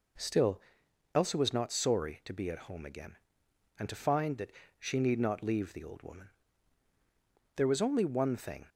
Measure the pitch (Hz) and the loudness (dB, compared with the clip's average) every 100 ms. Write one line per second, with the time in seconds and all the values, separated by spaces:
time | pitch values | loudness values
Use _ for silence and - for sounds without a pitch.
0 | _ - - 165 113 95 - _ _ _ | _ -10 0 4 4 2 -12 _ _ _
1 | _ - 180 160 135 120 117 - 135 107 | _ 0 2 2 2 2 -2 0 2 2
2 | 78 73 - 95 90 82 - 87 73 73 | 0 -8 -10 -6 -4 -6 -10 -12 -10 -12
3 | 78 - _ _ _ _ _ - 107 107 | -16 -18 _ _ _ _ _ -8 -8 -2
4 | - 147 156 131 98 - - _ - 135 | 2 2 0 -4 -8 -10 -20 _ -2 2
5 | 131 120 117 104 110 110 92 - 78 - | 2 4 2 0 0 0 -2 -8 -12 -12
6 | 82 85 95 _ _ _ _ _ _ _ | -14 -16 -18 _ _ _ _ _ _ _
7 | _ _ _ _ _ - 135 139 240 285 | _ _ _ _ _ 0 2 4 2 2
8 | 175 127 135 120 - 67 - | 2 2 0 0 -6 -10 -14